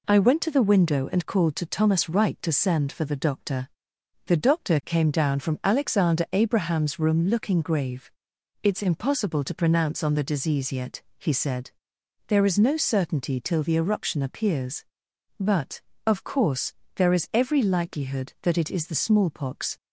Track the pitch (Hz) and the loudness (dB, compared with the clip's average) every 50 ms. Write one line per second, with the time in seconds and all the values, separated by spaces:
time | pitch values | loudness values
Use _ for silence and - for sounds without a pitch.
0 | _ - 208 202 185 226 285 330 - 320 254 285 220 190 208 190 175 156 151 139 | _ 4 4 6 6 4 2 2 -2 0 2 2 4 4 4 4 4 4 2 0
1 | 135 - - 180 - - - 196 170 160 - - 175 - - - 214 208 196 175 | -2 -2 -2 -4 -4 0 0 2 2 2 0 -4 -8 -8 -2 0 2 2 2 0
2 | - - 156 196 220 165 - _ - 165 147 - - 190 170 156 143 139 - - | -2 -2 0 0 0 0 -2 _ -4 -4 -2 0 0 0 0 0 0 -2 -2 -6
3 | 156 143 147 139 - 151 135 - _ - 139 131 131 _ _ _ _ _ _ _ | -4 -4 -4 -2 -2 -2 -2 -4 _ -6 -6 -6 -6 _ _ _ _ _ _ _
4 | _ _ _ _ _ - 180 156 - 247 302 - _ - 165 147 _ - 165 170 | _ _ _ _ _ 0 0 2 4 2 2 2 _ 0 0 0 _ 0 0 2
5 | 160 151 139 160 151 143 139 139 - 170 151 - - 190 220 269 294 - - 208 | 2 2 2 2 0 0 0 -2 -2 -2 -4 0 0 0 0 0 -2 -2 0 2
6 | 180 170 165 156 165 _ - 190 226 214 - 208 165 160 170 160 156 147 - - | 2 2 2 0 0 _ 0 0 0 2 0 -2 0 0 0 0 0 -2 -2 0
7 | 156 160 160 165 165 190 226 226 - - 185 170 151 - 160 147 135 127 123 131 | 0 2 2 2 2 0 -2 -2 -2 0 0 0 0 0 -2 -2 -2 -4 -6 -10
8 | - - _ _ _ _ _ _ _ _ _ _ - 202 190 - 208 185 165 _ | -12 -20 _ _ _ _ _ _ _ _ _ _ 0 0 0 2 -2 -2 -2 _
9 | - 262 285 - - 175 - 147 139 - 165 - 175 160 165 170 165 147 135 - | -2 -2 -2 -2 -2 -2 -2 -2 -2 -4 -4 0 2 2 2 2 0 -2 -2 -2
10 | 160 151 151 151 143 147 151 139 - 160 151 139 131 - 135 127 127 120 - - | -2 -2 0 -2 -2 -2 -4 -4 -2 -2 -2 -2 -2 -4 -6 -6 -6 -8 -10 -16
11 | _ - _ _ - 165 135 - - 147 127 127 127 - _ _ _ _ _ _ | _ -20 _ _ -2 -2 -2 0 -2 -4 -4 -4 -6 -10 _ _ _ _ _ _
12 | _ _ _ _ _ - 214 202 196 202 170 202 208 262 311 311 - - 240 202 | _ _ _ _ _ 0 2 2 2 2 4 4 4 4 2 0 -2 0 0 0
13 | 175 - 160 139 - - 135 127 _ - 175 160 147 160 160 160 160 185 214 - | 0 0 -2 -4 -2 -2 -4 -4 _ -2 -2 0 0 0 0 0 0 0 -2 -4
14 | - - - 151 135 131 - - 220 208 165 135 127 127 - - _ _ _ _ | -4 -6 -4 -4 -4 -4 -4 -2 -2 -2 0 -2 -4 -6 -8 -12 _ _ _ _
15 | _ _ _ _ _ _ _ _ 196 196 202 165 - _ - - _ _ - - | _ _ _ _ _ _ _ _ -2 0 0 0 -2 _ -12 -18 _ _ -20 -4
16 | _ 220 208 - _ - - 285 220 156 131 - - - _ - - - _ - | _ -2 -2 -2 _ -6 -2 0 0 0 0 -2 -6 -10 _ -16 -20 -18 _ 0
17 | 185 180 180 175 - - - 226 262 - 302 294 226 196 185 175 170 170 - 151 | 2 2 2 0 -2 -2 -2 -2 0 2 0 0 2 2 0 0 -2 -4 -6 -6
18 | 139 131 135 135 131 - _ _ - 175 160 170 160 - - 175 156 - 165 - | -6 -4 -4 -6 -6 -8 _ _ -2 0 0 0 -2 -2 -2 -6 -4 -4 -6 -6
19 | - - 214 214 196 165 _ - 143 127 127 _ - - - _ _ _ | 0 2 2 2 2 0 _ -4 -6 -6 -6 _ -10 -10 -10 _ _ _